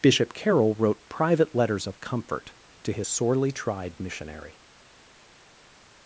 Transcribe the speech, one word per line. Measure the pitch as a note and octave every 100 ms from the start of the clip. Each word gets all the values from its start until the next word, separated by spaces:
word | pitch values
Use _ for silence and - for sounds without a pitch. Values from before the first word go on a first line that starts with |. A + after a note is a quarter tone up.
Bishop | C#3+ - A#2
Carroll | - G#3+ F3 A2
wrote | G#2+ A2 - -
private | - D#3+ E3 D#3
letters | A#2+ A2+ G2+
of | G2 -
comfort | - B2 - C2+ - - - -
to | -
his | G2+
sorely | G2 - A#2 C3 C3+
tried | C3+ - G2 F2+ E2+
missionary. | F#2 - D2+ D#2 D2 - - - - - - - - - - - - - - -